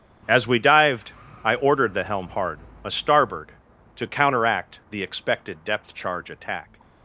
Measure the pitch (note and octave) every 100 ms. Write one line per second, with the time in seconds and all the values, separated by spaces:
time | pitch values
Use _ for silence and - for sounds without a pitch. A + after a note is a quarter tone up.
0 | _ _ - B2 A#2 A#2+ C#3 D3+ D3+ B2
1 | - - - - A2 B2 C#3 C#3+ A#2 F#2+
2 | F#2 G2+ F2 G#2+ F2+ D#2 - - G#2 -
3 | - D3 A#2+ E2+ D#2 - _ _ _ -
4 | A2+ - C#3+ B2+ A2+ G2 - - _ G#2
5 | F#2 - - A#2 - D#2+ F#2 G#2 - -
6 | G2 F2 D#2+ D#2 - F#2 D2+ _ _ _